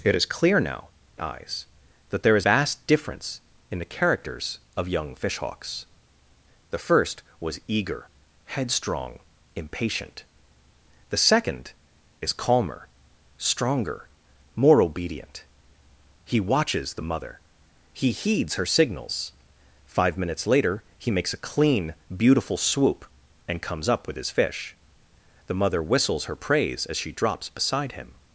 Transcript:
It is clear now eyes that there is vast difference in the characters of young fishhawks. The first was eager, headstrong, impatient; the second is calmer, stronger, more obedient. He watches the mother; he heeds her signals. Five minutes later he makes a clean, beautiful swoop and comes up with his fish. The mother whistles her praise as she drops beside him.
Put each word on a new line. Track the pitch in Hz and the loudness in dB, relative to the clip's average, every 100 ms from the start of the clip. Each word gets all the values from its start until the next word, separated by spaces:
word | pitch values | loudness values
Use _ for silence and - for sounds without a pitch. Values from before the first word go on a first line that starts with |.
It | 104 | 2
is | - | 2
clear | - - 170 196 | 0 2 4 4
now | 80 64 - _ _ - | 0 -6 -12 _ _ -10
eyes | 78 60 - - - - - _ _ | -8 -8 -14 -14 -14 -20 -20 _ _
that | 101 | 2
there | 110 107 | 4 6
is | |
vast | 98 117 147 - - | 6 2 2 -4 2
difference | 147 - - - - _ - _ | 2 2 -12 -12 -14 _ -20 _
in | 92 | -8
the | 85 | -8
characters | - 175 127 - - - - _ - | -2 0 0 -4 -8 -10 -10 _ -6
of | 90 | -2
young | 85 76 | -2 -4
fishhawks. | 76 98 - 60 - - - - _ _ _ _ _ _ _ _ | -6 -6 -4 -8 -8 -12 -14 -14 _ _ _ _ _ _ _ _
The | - | -8
first | - 160 - - _ _ | 2 2 2 -6 _ _
was | 80 76 - | -6 -6 -2
eager, | 110 95 64 - _ _ _ | -2 -2 -6 -10 _ _ _
headstrong, | - - 127 - - 73 62 58 _ _ _ - | -8 -6 -2 -2 -2 -4 -6 -12 _ _ _ -10
impatient; | 78 - 113 - - - - _ _ _ _ _ _ - _ | -10 -4 -4 -4 -10 -16 -20 _ _ _ _ _ _ -20 _
the | - | 0
second | - 226 151 64 - - _ _ _ _ | 4 4 2 -6 -12 -20 _ _ _ _
is | - | -8
calmer, | - - 123 90 58 - _ _ _ _ _ | -4 2 4 2 -6 -18 _ _ _ _ _
stronger, | - - 123 139 87 57 - _ _ _ _ | -4 0 0 0 -2 -6 -12 _ _ _ _
more | - 139 135 | 4 8 8
obedient. | 87 80 87 80 - - - _ _ _ _ _ _ _ - | 6 0 -6 -6 -12 -18 -20 _ _ _ _ _ _ _ -2
He | 117 | 0
watches | 95 135 156 87 67 | 2 0 2 -2 -4
the | - 80 | -8 -6
mother; | 80 60 - _ _ _ _ _ | -6 -6 -16 _ _ _ _ _
he | - 131 | -2 0
heeds | 104 202 208 85 - | 0 0 0 0 -2
her | 90 | 0
signals. | - 147 71 58 - - - _ _ _ _ - | 2 2 0 -8 -10 -10 -16 _ _ _ _ -4
Five | - 90 87 | 2 2 0
minutes | 87 78 104 | -4 -4 2
later | 135 92 101 - _ | 2 2 -2 -8 _
he | 123 | -2
makes | 92 - | 0 -2
a | - | -8
clean, | - - 151 123 80 - _ | -6 2 2 2 -2 -10 _
beautiful | 92 117 135 - 98 | 2 6 6 4 -2
swoop | - - 131 - - - _ _ - | 0 2 2 0 -10 -20 _ _ -8
and | 85 | -6
comes | - 80 90 | -4 -4 0
up | 117 - | 0 -2
with | - | -8
his | 67 | -2
fish. | - 101 - - - _ _ _ _ _ - - | 0 0 -2 -12 -16 _ _ _ _ _ -20 -6
The | 95 | 0
mother | 98 87 | 2 2
whistles | 80 131 - 80 | 2 0 2 -2
her | - 76 | -4 -8
praise | - 147 90 62 - | 0 2 2 -4 -6
as | 80 | -6
she | 80 | -6
drops | 71 113 95 - | -2 -2 -2 -10
beside | - - 135 139 | -4 -2 -2 -4
him. | - 65 - _ | -10 -16 -20 _